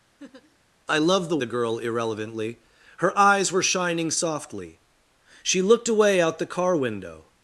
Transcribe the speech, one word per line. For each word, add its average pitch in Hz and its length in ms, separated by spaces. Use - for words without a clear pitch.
"I 156 100
love 170 320
the 165 100
The 127 60
girl 117 340
irrelevantly. 113 800
Her 190 200
eyes 202 360
were 180 100
shining 170 480
softly. 107 720
She - 200
looked 226 260
away 208 340
out 165 160
the 175 100
car 180 280
window. 95 520